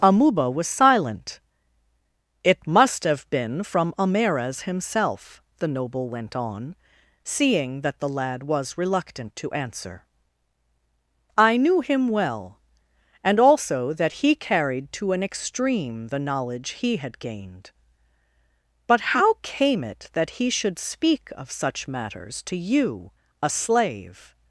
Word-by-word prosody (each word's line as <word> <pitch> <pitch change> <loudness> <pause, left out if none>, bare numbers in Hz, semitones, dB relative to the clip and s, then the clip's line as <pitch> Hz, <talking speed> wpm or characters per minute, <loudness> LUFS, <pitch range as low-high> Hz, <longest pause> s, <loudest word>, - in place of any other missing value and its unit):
Amuba 200 - +6
was 165 +6 -2
silent. 225 - +3 1.0
"It 185 0 +4
must 250 +12 +5
have 150 -5 -1
been 135 - -3
from 170 -4 -1
Ameres 185 - 0
himself," 185 +3 -3 0.2
the 170 - -2
noble 130 -3 -5
went 115 -1 -10
on, 120 - -7 0.5
seeing 145 - +1
that 145 -1 -4
the 145 - -3
lad 130 -2 -4
was 140 0 -3
reluctant 175 - -3
to - - -8
answer. 130 -7 -8 1.3
"I 220 +2 +8
knew 330 +8 +4
him 265 -2 +1
well, 115 - -3 0.7
and 195 +4 +3
also 245 - +5
that 160 - -2
he 300 - +7
carried 140 - -1
to 200 -2 -3
an 185 0 0
extreme 195 - -3
the 140 +3 -5
knowledge 130 -2 -5
he 240 -2 0
had 135 - -11
gained. 100 -5 -12 1.2
But 240 0 +6
how 435 +3 +5
came 275 -6 +1
it - - -12
that 165 +9 -2
he 250 - +1
should 205 -8 -1
speak 320 -4 -1
of 135 -1 -14
such 135 +2 -4
matters 120 -2 -8
to 180 - -4
you 180 - -1 0.3
a 150 - +1
slave?" 100 - -1
155 Hz, 130 wpm, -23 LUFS, -, 1.3 s, I